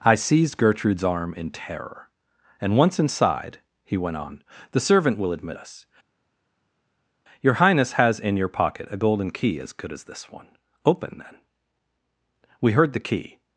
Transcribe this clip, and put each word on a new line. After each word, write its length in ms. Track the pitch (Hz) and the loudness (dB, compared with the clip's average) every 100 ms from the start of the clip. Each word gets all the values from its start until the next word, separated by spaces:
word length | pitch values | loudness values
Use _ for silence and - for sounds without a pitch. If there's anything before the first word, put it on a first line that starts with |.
I 120 | 113 | 6
seized 420 | 110 - 156 160 - | 4 4 2 2 2
Gertrude's 460 | 113 107 107 92 | 2 4 0 0
arm 320 | 92 87 85 | 0 -2 -6
in 160 | 82 82 | -8 -10
terror. 580 | - - 82 - - - _ _ _ _ _ | -10 -12 -10 -12 -16 -20 _ _ _ _ _
'And 180 | 98 110 | 0 4
once 220 | 175 - | 4 2
inside' 600 | 151 - 104 71 82 - _ _ | -2 2 0 0 -8 -16 _ _
he 140 | _ 95 | _ -4
went 200 | 87 80 | -4 -6
on, 260 | 73 71 _ - - | -10 -14 _ -20 -6
'the 80 | 135 | -4
servant 400 | - 196 151 104 | 2 2 2 -2
will 120 | 95 | -4
admit 280 | 82 82 - | -4 -8 -12
us; 300 | - - _ _ _ _ _ _ _ _ _ _ _ _ _ _ _ _ | -16 -20 _ _ _ _ _ _ _ _ _ _ _ _ _ _ _ _
your 140 | 135 | 0
highness 380 | 120 185 165 123 | 4 4 4 2
has 260 | - 120 110 | 2 2 2
in 160 | 107 | -2
your 140 | 98 92 | -2 -2
pocket 400 | - 80 - - | 0 -2 -2 -12
a 60 | 98 | -2
golden 340 | 110 107 95 | 0 0 -2
key 260 | - 123 76 | -2 -2 -2
as 100 | 67 | -10
good 220 | - - | -12 -12
as 100 | 76 | -12
this 300 | - - - | -16 -20 -18
one. 160 | - - _ _ _ | -20 -20 _ _ _
'Open, 380 | - 180 - - | 0 0 -6 -14
then.' 160 | - - _ _ _ _ _ _ _ _ _ _ _ _ | -20 -20 _ _ _ _ _ _ _ _ _ _ _ _
We 120 | 120 | 2
heard 200 | 110 156 | 4 2
the 60 | 123 | 0
key 400 | - 95 - _ _ | -4 -6 -6 _ _